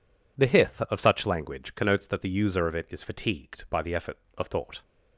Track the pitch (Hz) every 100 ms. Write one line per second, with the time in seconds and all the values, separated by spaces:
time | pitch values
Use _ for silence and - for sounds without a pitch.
0 | _ _ _ - 131 135 113 - 113 101
1 | 110 - 104 85 71 67 - - 101 101
2 | - 98 98 95 104 90 85 82 - 85
3 | - - 117 80 - - - 82 82 85
4 | - - _ - 92 90 - - _ _
5 | _